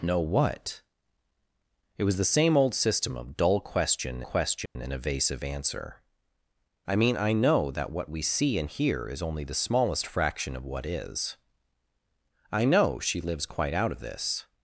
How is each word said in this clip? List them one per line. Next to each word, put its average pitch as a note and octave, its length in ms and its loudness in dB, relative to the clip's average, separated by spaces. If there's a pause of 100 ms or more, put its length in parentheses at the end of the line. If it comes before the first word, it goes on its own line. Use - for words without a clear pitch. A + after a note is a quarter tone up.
"Know F2 160 2
what?" F#2 640 0 (1160)
It G#2 80 0
was G2 120 2
the F#2+ 80 2
same D#3 320 4
old C3+ 160 6
system - 420 0
of A#1+ 220 -8
dull F#2+ 240 6
question C2 640 0
question - 640 -2
and C2 100 -4
evasive C2+ 500 -2
answer. - 600 -6 (840)
"I G2 120 0
mean A#2 180 4
I G#2+ 160 0
know A2 400 4
that C#2+ 220 -6
what E2+ 160 -4
we D#2+ 120 -4
see C#3 360 0
and D2+ 120 -2
hear D2+ 380 -2
is C#2 140 -6
only D#2 240 -4
the C2+ 80 -8
smallest A2+ 520 0
fraction D2+ 520 -2
of C2 80 -10
what C2+ 200 -6
is. C#2+ 520 -6 (1120)
I A2 140 0
know C3+ 340 4
she - 220 -2
lives E2 240 -4
quite D2 280 -2
out F#2+ 200 0
of A#1 80 -10
this. - 460 -6 (160)